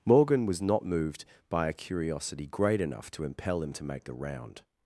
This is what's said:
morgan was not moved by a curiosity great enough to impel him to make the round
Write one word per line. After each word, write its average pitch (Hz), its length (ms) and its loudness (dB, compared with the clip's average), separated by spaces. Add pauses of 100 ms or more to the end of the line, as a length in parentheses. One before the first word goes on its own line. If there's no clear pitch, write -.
morgan 135 440 6
was 90 140 0
not 101 220 2
moved 80 420 -2 (240)
by 82 180 2
a 78 60 -2
curiosity 78 760 -4
great 101 340 2
enough 67 300 -4
to - 120 -6
impel 82 380 -2
him 76 120 -4
to 73 100 -10
make 69 220 -6
the 62 80 -10
round 62 500 -8 (220)